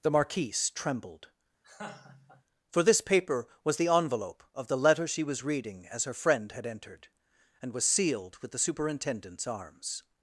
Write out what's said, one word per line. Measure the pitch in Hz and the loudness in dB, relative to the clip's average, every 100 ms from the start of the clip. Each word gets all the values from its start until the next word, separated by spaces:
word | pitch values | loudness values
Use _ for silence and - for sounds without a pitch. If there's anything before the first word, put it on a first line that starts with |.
The | 156 | 4
marquise | 147 143 - 123 - - | 2 2 -2 -2 -2 -4
trembled, | - 156 127 98 78 - _ _ _ _ - - - - - _ - _ _ _ | -2 -4 -4 -6 -16 -20 _ _ _ _ -16 -14 -14 -20 -20 _ -20 _ _ _
for | 175 | 4
this | 170 214 | 6 4
paper | - 190 175 127 117 _ | 4 2 4 -4 -4 _
was | 151 151 | -2 2
the | 170 | 4
envelope | 170 160 120 95 - _ | 4 4 -2 -4 -12 _
of | 135 120 | -12 -4
the | 131 | 4
letter | 147 156 165 | 6 6 2
she | - | -2
was | 147 127 | -4 -4
reading | 131 147 113 92 90 | -4 -4 -6 -12 -12
as | 98 | -6
her | - | -6
friend | 117 165 135 107 | 0 2 2 0
had | - | -8
entered, | 117 110 - 92 - _ _ _ _ _ | -8 -10 -14 -18 -20 _ _ _ _ _
and | 131 | -8
was | 120 | -2
sealed | - - 180 113 92 - | 2 2 2 0 -6 -14
with | 127 | -10
the | 123 | -4
superintendent's | - 151 151 147 147 113 95 90 123 | -2 -2 -4 -2 -4 -6 -8 -10 -8
arms. | 107 82 78 - - _ _ | -8 -10 _ -10 -10 _ _